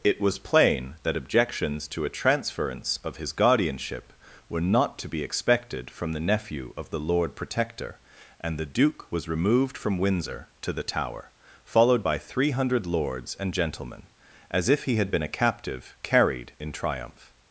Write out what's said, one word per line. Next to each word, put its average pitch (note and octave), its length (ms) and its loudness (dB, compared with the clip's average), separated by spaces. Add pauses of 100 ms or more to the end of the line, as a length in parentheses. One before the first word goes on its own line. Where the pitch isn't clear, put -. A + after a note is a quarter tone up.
It G2+ 160 4
was G2 200 2
plain D2 640 4
that D#2+ 120 0
objections D#2 720 0
to D#2 160 -4
a C#2+ 40 -2
transference D#2+ 920 -2
of D#2+ 140 -6
his D#2+ 140 -6
guardianship F#2+ 800 0 (360)
were E2 120 -2
not G#2+ 380 2
to - 100 -10
be D#2 120 -2
expected C#2+ 720 -2
from D#2+ 220 -4
the D#2 60 -4
nephew D#2+ 560 -2
of D2+ 140 -8
the D#2+ 100 -4
Lord E2+ 360 0
Protector, - 640 -6 (400)
and E2 200 -4
the D#2+ 60 -2
Duke B2+ 460 0
was E2+ 160 -4
removed G#2+ 500 2
from G2 220 -2
Windsor E2 500 -2 (140)
to F2 100 -4
the D2+ 100 -4
Tower, A#1+ 460 -6 (340)
followed A#2+ 400 4
by D2+ 160 0
three C#3 340 -2
hundred B2 340 0
lords C#2+ 500 -2
and F#2 180 -4
gentlemen, D2 540 -4 (420)
"as F#2 200 0
if D3 160 4
he B2 100 2
had G2 160 2
been F2 140 0
a D2+ 120 -6
captive - 680 -2
carried D#2 560 2
in D2+ 140 -6
triumph." C2 600 -6 (180)